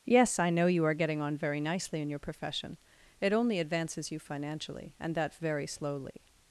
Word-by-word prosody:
Yes, 245 -5 +7
I 175 0 +5
know 170 0 +5
you 175 -3 +4
are 155 - +5
getting 155 -1 +1
on 145 0 -1
very 145 0 -1
nicely 165 0 -2
in 145 - -3
your 145 0 -5
profession, 160 +1 -6 0.4
it 195 +1 +3
only 225 -3 +4
advances 165 -1 -2
you 155 - -5
financially, 150 +3 -8
and 165 0 -4
that 155 -3 -1
very 155 -4 -2
slowly. 145 -3 -6
160 Hz, 195 wpm, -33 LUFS, 150-170 Hz, 0.4 s, Yes